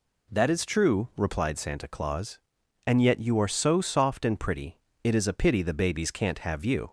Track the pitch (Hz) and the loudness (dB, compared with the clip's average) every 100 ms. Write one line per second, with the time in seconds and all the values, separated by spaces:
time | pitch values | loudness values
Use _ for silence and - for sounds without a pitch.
0 | _ _ _ 107 123 170 - 214 190 98 | _ _ _ 0 2 2 0 2 4 4
1 | 123 - 101 - 78 76 - 71 - - | 0 -2 -2 0 -2 -2 -6 -8 -10 -6
2 | 76 73 104 - _ _ _ _ - 123 | -4 -4 -6 -14 _ _ _ _ 0 4
3 | 123 120 113 113 101 - 147 175 180 151 | 4 2 0 0 0 0 2 0 0 0
4 | 135 - 117 107 - 73 69 - _ _ | 0 0 -2 -2 -4 -4 -8 -16 _ _
5 | 120 110 101 - 175 110 85 78 92 80 | 0 2 0 2 2 2 0 0 0 0
6 | 80 - 98 78 90 78 101 113 55 | -4 -2 -4 -2 -6 -4 -2 -4 -4